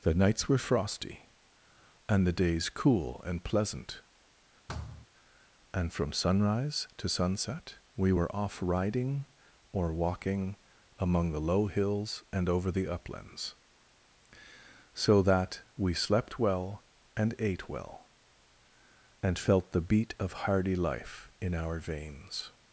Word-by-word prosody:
The 80 - +3
nights 100 +8 +4
were 135 - +7
frosty, 125 - -1 0.8
and 100 -3 +5
the 90 - +3
days 85 -2 +2
cool 60 0 +2
and 90 0 -5
pleasant, 105 +2 -2 1.7
and 85 -3 -1
from - - -3
sunrise 105 +10 +2
to - - -3
sunset 90 +3 -1 0.2
we 95 0 +3
were 85 -2 +2
off 100 0 -4
riding 125 +10 0 0.5
or 85 -4 0
walking 95 +4 -2 0.4
among 85 -2 +2
the 75 - -3
low 90 +7 +3
hills 100 +2 -1
and 95 -2 0
over 90 +2 +2
the 95 +1 0
uplands, 85 -1 -7 1.4
so 105 -3 +6
that 95 -1 +3
we 95 -2 +1
slept 105 +10 +1
well 100 -2 0 0.3
and 110 +2 +1
ate 100 -5 -2
well, - - -11 1.1
and 90 -3 +1
felt 95 -2 +4
the 90 - +2
beat 105 +6 +2
of 95 -3 -4
hardy 95 -1 +2
life 90 -2 -4
in 90 -2 -2
our 80 0 -4
veins. 75 -3 -8
95 Hz, 125 wpm, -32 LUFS, 85-100 Hz, 1.7 s, were